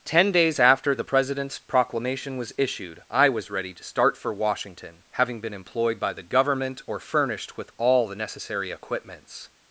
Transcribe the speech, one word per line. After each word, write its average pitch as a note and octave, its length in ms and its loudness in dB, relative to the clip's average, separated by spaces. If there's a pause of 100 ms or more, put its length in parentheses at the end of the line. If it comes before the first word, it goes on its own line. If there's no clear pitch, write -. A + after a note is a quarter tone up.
Ten F3+ 280 2
days E3 280 2
after C3 360 4
the A2+ 80 -4
President's C3+ 580 -2
proclamation B2+ 760 -2
was B2 200 -6
issued, F#2 540 -4
I C#3 180 4
was A2 220 -2
ready F#2 240 -4
to - 80 -20
start - 340 2
for A2+ 160 -4
Washington, F#2+ 800 -4
having A#2+ 300 0
been G#2+ 120 -6
employed A2+ 460 -2
by G2 140 -2
the F#2+ 100 -10
Government, C3 640 0
or G#2 140 -6
furnished B2+ 580 -4
with G#2+ 220 -10
all B2 280 4
the G2 80 -8
necessary G2+ 560 -6
equipments. - 800 -10 (220)